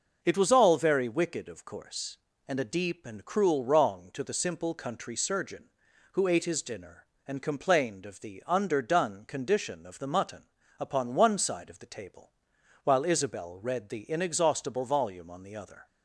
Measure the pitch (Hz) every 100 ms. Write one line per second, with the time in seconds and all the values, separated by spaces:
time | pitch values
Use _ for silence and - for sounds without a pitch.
0 | _ _ - 175 190 254 208 156 160 143
1 | 123 123 170 113 87 82 - 98 - -
2 | - - _ _ - 135 120 165 180 170
3 | 127 107 - 214 196 147 120 156 127 92
4 | 90 - 127 120 180 165 165 160 127 110
5 | - 117 - 196 147 95 _ _ _ _
6 | _ - 190 170 170 160 - 107 85 -
7 | _ _ - 135 156 143 - 170 123 98
8 | 101 98 113 95 - 180 196 143 120 175
9 | 127 98 110 139 120 208 - 87 87 -
10 | 139 175 175 78 _ _ _ _ 143 135
11 | 120 139 226 196 - 92 78 - - -
12 | 92 - - _ _ _ _ _ - 131
13 | 165 165 139 107 87 90 113 127 104 113
14 | 104 160 185 156 160 135 135 123 123 143
15 | 117 90 85 90 95 104 92 - - _